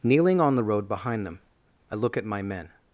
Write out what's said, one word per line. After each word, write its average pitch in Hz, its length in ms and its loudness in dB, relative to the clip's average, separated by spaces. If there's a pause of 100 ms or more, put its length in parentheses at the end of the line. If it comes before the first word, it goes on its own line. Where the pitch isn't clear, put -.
Kneeling 170 380 4
on 139 140 4
the 123 80 2
road 104 240 0
behind 107 400 -6
them, 85 140 -14 (500)
I - 40 -6
look 117 220 -2
at 101 80 -4
my 104 180 -6
men. 92 280 -8 (240)